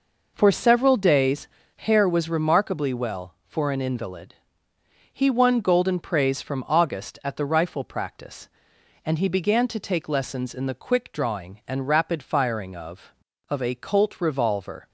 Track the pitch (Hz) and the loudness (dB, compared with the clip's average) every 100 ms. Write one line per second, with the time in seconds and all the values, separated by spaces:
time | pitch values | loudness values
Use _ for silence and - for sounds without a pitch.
0 | _ _ _ - 208 - 240 233 269 254 | _ _ _ 2 2 4 4 4 4 4
1 | 180 147 135 143 - _ _ _ - 214 | 4 4 4 0 -6 _ _ _ 2 4
2 | 190 170 160 165 156 170 208 160 143 120 | 4 2 0 -2 2 2 2 -2 -2 -2
3 | 120 98 90 _ _ - 147 135 131 123 | -4 -6 -10 _ _ -4 -2 -2 -2 -4
4 | 104 90 92 _ _ _ _ _ _ _ | -6 -10 -16 _ _ _ _ _ _ _
5 | _ - 277 240 247 247 190 175 180 180 | _ -2 0 4 2 2 2 2 2 -2
6 | - 160 135 135 - 135 - 156 160 98 | -2 0 2 0 -6 -8 0 2 2 -2
7 | - - 143 - 143 156 175 143 - 113 | -10 -10 -8 -6 0 0 0 -4 -6 -6
8 | 95 - 80 - - _ _ _ _ _ | -8 -10 -18 -18 -20 _ _ _ _ _
9 | - 160 185 185 170 220 247 220 - 175 | -4 -2 0 0 0 0 0 -4 -4 -4
10 | - 143 131 127 123 127 131 127 - 247 | -2 -4 -2 -6 -6 -4 -6 -6 -2 -2
11 | - - 127 101 90 101 - 135 135 156 | -2 -4 -4 -4 -10 -16 -8 -6 0 0
12 | - 160 - 151 127 110 92 87 82 90 | 0 -6 -2 0 0 -2 -6 -10 -10 -14
13 | - _ _ _ _ 139 123 127 - 202 | -20 _ _ _ _ -4 -4 -4 0 0
14 | 208 - 165 135 117 101 95 80 - | 0 0 -2 0 0 -2 -6 -14 -14